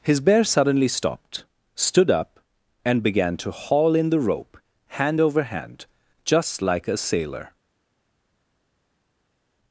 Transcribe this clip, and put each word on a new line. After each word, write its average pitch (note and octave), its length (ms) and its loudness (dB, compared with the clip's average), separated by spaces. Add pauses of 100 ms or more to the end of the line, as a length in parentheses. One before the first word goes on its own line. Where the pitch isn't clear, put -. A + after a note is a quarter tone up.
His D3 160 2
bear G3 240 4
suddenly C#3 440 2
stopped, - 580 -6 (300)
stood - 340 2
up E2 300 -2 (440)
and A#2+ 200 0
began F#2+ 340 0
to G2+ 140 -6
haul D#3 440 0
in D#3+ 140 0
the D#3+ 100 0
rope, F2+ 380 -4 (420)
hand D3+ 220 0
over D#3 240 2
hand, D#2 440 -12 (360)
just - 380 -2
like F2+ 260 -2
a G#2 100 -2
sailor. D2+ 560 -6 (2250)